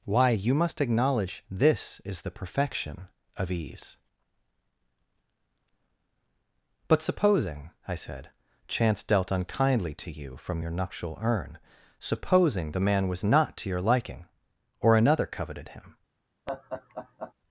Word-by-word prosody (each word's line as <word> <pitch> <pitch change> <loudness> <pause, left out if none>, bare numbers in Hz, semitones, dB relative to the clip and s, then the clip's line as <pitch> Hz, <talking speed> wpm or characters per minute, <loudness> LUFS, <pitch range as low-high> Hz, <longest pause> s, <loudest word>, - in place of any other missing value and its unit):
Why, 125 +5 +4
you 115 +4 +1
must 170 0 +1
acknowledge 120 -6 0
this 140 +11 +2
is 95 -4 -3
the 95 - -6
perfection 95 - -4 0.3
of 95 -1 -3
ease." 85 -7 -7 2.9
"But 155 -1 +5
supposing," 95 - +1
I - - -4
said, - - -6 0.4
"chance 110 -3 +1
dealt 95 -3 +1
unkindly 95 - 0
to - - -6
you 70 -4 -11
from 80 0 -5
your 85 0 -5
nuptial 85 -2 -5
urn, 95 -10 -2 0.4
supposing 145 - +3
the 95 - -2
man 95 -1 +2
was 90 +2 -1
not 150 +9 +4
to - - -3
your 90 -1 -2
liking, 110 -5 0 0.5
or 115 0 +6
another 130 +8 +4
coveted - - -8
him?" - - -19
100 Hz, 120 wpm, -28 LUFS, 90-130 Hz, 2.9 s, or